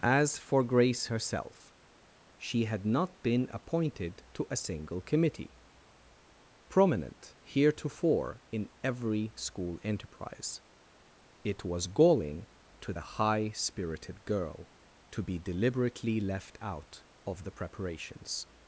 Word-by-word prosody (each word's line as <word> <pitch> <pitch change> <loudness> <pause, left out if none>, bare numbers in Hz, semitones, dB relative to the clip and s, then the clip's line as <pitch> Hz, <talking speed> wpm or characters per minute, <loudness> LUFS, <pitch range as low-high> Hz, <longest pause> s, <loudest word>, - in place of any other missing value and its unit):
As 140 +4 +5
for 135 -1 +4
Grace 125 0 +5
herself, 115 -1 -4 0.6
she 115 -2 0
had 110 -2 -3
not 180 +11 +1
been 125 +1 +3
appointed 150 - -2
to - - -4
a - - -2
single 80 +3 -4
committee. 150 - +1 1.1
Prominent 175 - +3
heretofore 150 +2 +2
in 110 -3 -4
every 110 -4 -1
school 85 -3 -5
enterprise, 105 -1 -5 0.8
it 100 - -3
was 85 -1 -1
galling 100 - +5 0.3
to - - -5
the - - -8
high 110 0 +3
spirited 85 -6 -4
girl 90 -8 -3 0.4
to - - -4
be 90 -2 -4
deliberately 115 +5 +1
left 95 -1 -4
out - - -9 0.2
of - - -6
the - - -8
preparations. 85 -4 -6
110 Hz, 110 wpm, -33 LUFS, 95-130 Hz, 1.1 s, As